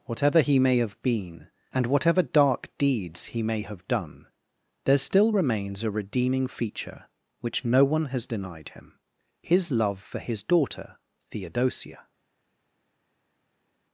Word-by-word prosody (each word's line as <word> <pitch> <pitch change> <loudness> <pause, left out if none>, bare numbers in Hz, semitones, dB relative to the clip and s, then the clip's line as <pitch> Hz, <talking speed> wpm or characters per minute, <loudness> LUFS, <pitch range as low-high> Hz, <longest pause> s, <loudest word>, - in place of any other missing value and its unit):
Whatever 145 +7 +3
he 145 -3 +4
may 130 -1 +4
have 115 -4 -2
been, 100 -10 -3 0.2
and 130 -1 +1
whatever 165 +8 +3
dark 145 -7 +2
deeds 105 - 0
he 115 -1 -4
may 110 -1 -2
have 100 -3 -12
done, 100 - -4 0.6
there 135 +1 +5
still 200 +10 +3
remains 110 - -1
a 110 - -1
redeeming 125 +6 -1
feature 115 -4 -6 0.4
which 120 +2 -2
no 125 +3 +5
one 155 +2 +1
has 125 -3 -3
denied 95 -9 -7
him, - - -20 0.4
his 175 -1 +2
love 105 -5 0
for 95 - -9
his 110 -5 -5
daughter, 170 -2 0 0.2
Theodosia. 115 +6 -3
120 Hz, 135 wpm, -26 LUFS, 105-140 Hz, 0.6 s, there